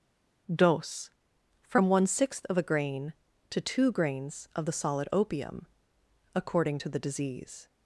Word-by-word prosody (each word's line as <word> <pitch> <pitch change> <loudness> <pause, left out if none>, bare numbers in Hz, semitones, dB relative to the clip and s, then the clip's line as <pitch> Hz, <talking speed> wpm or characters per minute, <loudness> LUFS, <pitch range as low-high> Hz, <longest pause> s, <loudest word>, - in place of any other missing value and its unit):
Dose, 165 -3 +3 0.5
from 190 - +4
one 190 0 +6
sixth 270 +9 0
of 185 - +1
a - - +4
grain 145 -1 -2 0.4
to - - -1
two 260 0 +2
grains 145 -5 -3
of 165 -1 -4
the 170 - -1
solid 145 -2 -2
opium, 205 +4 -1 0.7
according 165 -5 0
to 160 - -6
the 145 - -3
disease. 140 -2 -6
160 Hz, 140 wpm, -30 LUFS, 145-185 Hz, 0.7 s, one